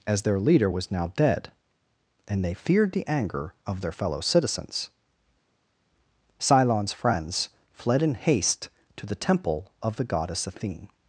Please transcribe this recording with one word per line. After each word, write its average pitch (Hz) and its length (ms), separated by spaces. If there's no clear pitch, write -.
As 104 160
their 101 160
leader 117 300
was 90 240
now 90 260
dead, 143 340
and 95 200
they 85 80
feared 190 400
the 196 120
anger 95 480
of 95 140
their 90 100
fellow 80 320
citizens, - 720
Cylon's 120 520
friends 85 580
fled 127 300
in 151 140
haste - 520
to - 100
the 104 100
temple 123 640
of 110 180
the 131 60
goddess 82 440
Athene. 92 420